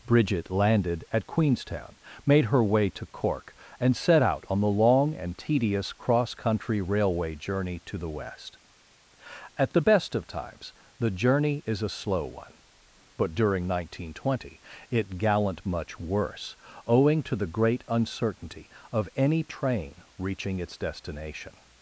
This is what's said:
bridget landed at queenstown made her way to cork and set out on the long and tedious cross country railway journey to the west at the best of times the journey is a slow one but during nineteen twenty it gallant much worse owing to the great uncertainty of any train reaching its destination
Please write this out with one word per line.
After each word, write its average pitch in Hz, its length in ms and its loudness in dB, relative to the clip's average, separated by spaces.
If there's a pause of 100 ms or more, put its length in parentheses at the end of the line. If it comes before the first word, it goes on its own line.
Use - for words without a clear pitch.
bridget 107 440 4
landed 95 640 2
at 110 160 0
queenstown - 680 -2 (280)
made 143 200 6
her 117 180 4
way 104 260 4
to - 160 -8
cork - 500 -4 (240)
and 127 160 2
set 165 260 4
out 87 280 2
on 98 120 2
the 104 60 2
long 120 460 4
and 87 240 -8
tedious 110 560 -2
cross 120 400 0
country 110 480 -2
railway 90 540 0
journey 90 500 -6
to - 120 -8
the 87 120 -6
west 71 480 -12 (1000)
at 135 160 0
the 170 80 4
best 196 360 2
of 92 100 -2
times - 480 -12 (260)
the 113 120 2
journey 143 540 2
is 107 180 -2
a 101 60 -2
slow 92 380 -2
one - 260 -14 (640)
but 92 160 0
during 98 320 2
nineteen 90 480 -6
twenty - 480 -6 (300)
it 104 260 -2
gallant 104 480 0
much 87 340 -4
worse 90 560 -4 (300)
owing 143 380 4
to - 120 -4
the 98 120 -2
great 113 400 0
uncertainty 110 840 -2 (220)
of 107 240 0
any 151 280 2
train 104 600 -4 (160)
reaching 95 400 -4
its 87 180 -8
destination 78 760 -8 (280)